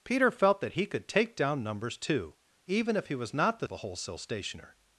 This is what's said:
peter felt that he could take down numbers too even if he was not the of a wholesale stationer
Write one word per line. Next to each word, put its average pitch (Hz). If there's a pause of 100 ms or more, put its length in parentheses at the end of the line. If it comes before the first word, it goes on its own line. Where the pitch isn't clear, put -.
peter 254
felt 196
that 110
he 202
could -
take 226
down 143
numbers 107
too 98 (300)
even 220
if 190
he 147
was 120
not 185
the 127
of 127
a 92
wholesale 90
stationer - (220)